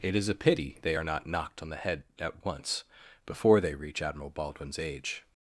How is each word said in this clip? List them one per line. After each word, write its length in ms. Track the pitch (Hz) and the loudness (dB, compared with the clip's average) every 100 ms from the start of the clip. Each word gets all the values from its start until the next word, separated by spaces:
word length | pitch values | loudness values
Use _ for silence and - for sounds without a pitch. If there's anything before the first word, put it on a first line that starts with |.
It 140 | 95 | 2
is 140 | 101 101 | 2 2
a 60 | |
pity 440 | 101 160 - 69 - | 4 4 4 -2 -4
they 140 | 82 | 0
are 100 | 80 | 0
not 240 | 80 78 - | 0 -2 -2
knocked 360 | 85 78 - | -4 -4 -10
on 80 | 78 | -10
the 60 | 78 | -6
head 280 | - 80 - - | -4 -4 -6 -6
at 240 | 82 - | -6 -4
once, 400 | 98 76 - - - - - - - | -6 -4 -6 -6 -8 -20 -20 -18 -12
before 340 | - 110 107 | 2 8 8
they 140 | 87 | 6
reach 280 | 71 76 - | -2 -6 -4
Admiral 280 | 76 73 71 | -4 -4 -8
Baldwin's 480 | 76 73 - 73 - | -6 -6 -6 -8 -6
age." 480 | 80 69 - - - _ | -6 -6 -8 -10 -14 _